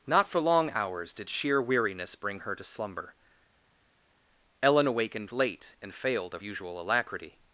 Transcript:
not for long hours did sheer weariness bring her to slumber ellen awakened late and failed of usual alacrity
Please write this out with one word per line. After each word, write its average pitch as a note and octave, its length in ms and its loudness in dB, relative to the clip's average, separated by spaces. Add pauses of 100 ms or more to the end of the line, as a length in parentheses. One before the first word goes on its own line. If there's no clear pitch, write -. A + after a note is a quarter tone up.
not F3+ 200 4
for F3 140 2
long E3 300 4
hours F#2 420 -4
did G#2 160 -10
sheer C#3 320 2
weariness A2+ 540 0
bring G2+ 240 -6
her G2 160 -6
to F#2+ 80 -14
slumber F2+ 500 -8 (1500)
ellen C#3+ 260 6
awakened A2+ 440 -2
late B2 480 -2
and G2 140 -14
failed G2 400 -2
of F2 100 -10
usual F#2 420 -8
alacrity F#2 580 -2 (160)